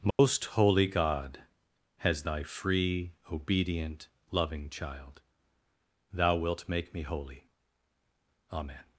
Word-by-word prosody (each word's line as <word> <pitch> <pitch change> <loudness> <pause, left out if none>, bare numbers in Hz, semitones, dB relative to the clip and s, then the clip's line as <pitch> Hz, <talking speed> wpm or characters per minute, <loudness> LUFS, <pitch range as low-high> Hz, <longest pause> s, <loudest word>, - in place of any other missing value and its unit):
Most 130 +6 +5
Holy 100 -3 +7
God! 75 -7 -1 0.6
has 75 -4 +1
Thy 75 -1 -3
free, 90 +2 -1 0.2
obedient, 80 -1 -1 0.2
loving 80 -4 -1
child, 70 -3 -10 0.9
Thou 85 -2 +4
wilt 85 0 -2
make 85 0 -3
me 85 - -5
holy. 70 -4 -8 1.0
Amen. 70 -2 -7
85 Hz, 100 wpm, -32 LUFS, 75-90 Hz, 1.0 s, Holy